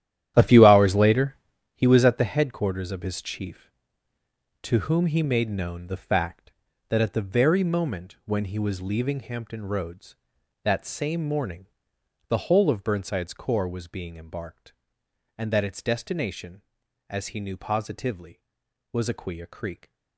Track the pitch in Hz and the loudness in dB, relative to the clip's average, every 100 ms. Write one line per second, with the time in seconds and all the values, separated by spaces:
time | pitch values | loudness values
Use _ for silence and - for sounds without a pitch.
0 | _ _ _ - - 120 107 101 101 101 | _ _ _ 2 8 10 12 10 6 4
1 | 107 120 135 - _ _ _ _ 127 127 | 4 4 -2 -6 _ _ _ _ 4 6
2 | 127 - 120 147 143 - 101 92 90 92 | 6 2 -2 0 -2 -2 -4 -4 -8 -6
3 | 95 - - - 92 - _ _ _ _ | -8 -8 -12 -10 -10 -12 _ _ _ _
4 | _ _ _ _ _ _ - 113 98 165 | _ _ _ _ _ _ -2 -2 0 0
5 | 175 160 151 120 113 101 87 87 87 95 | 0 0 0 0 0 -4 -6 -8 -8 -10
6 | _ 95 87 - _ _ _ _ _ 110 | _ 0 0 -10 _ _ _ _ _ 0
7 | 110 117 98 117 143 190 180 170 165 92 | 0 -2 -2 0 2 2 0 -2 -4 -6
8 | 92 - - - 104 104 104 92 95 107 | -12 -18 -4 -4 -2 -4 -4 -4 -4 -2
9 | 123 139 113 120 113 113 98 101 85 85 | -2 -6 -8 -10 -10 -10 -6 -4 -6 -12
10 | - _ _ _ _ _ 104 98 - - | -20 _ _ _ _ _ -2 -2 -4 -8
11 | 151 170 151 147 113 85 92 _ _ _ | -6 -4 -4 -4 -6 -10 -16 _ _ _
12 | _ _ _ 113 - 185 185 104 - 101 | _ _ _ -4 2 2 2 0 -2 -4
13 | 95 98 87 - - 113 92 90 87 95 | -2 -6 -6 -8 -4 -2 -2 -6 -10 -12
14 | 85 82 82 85 82 _ - _ _ _ | -12 -14 -12 -12 -12 _ -20 _ _ _
15 | _ _ _ - 110 104 101 - - 117 | _ _ _ -8 0 0 0 -6 -6 -6
16 | - 175 113 - 90 95 _ _ _ _ | -4 -6 -6 -8 -16 -18 _ _ _ _
17 | _ 101 - 110 98 95 - 107 110 104 | _ -8 -8 -8 -8 -10 -4 -4 -4 -8
18 | 131 90 90 - _ _ _ _ _ 120 | -8 -8 -16 -20 _ _ _ _ _ -4
19 | 117 - - 82 85 - 98 85 _ _ | -4 -6 -8 -10 -14 -10 -10 -10 _ _
20 | _ | _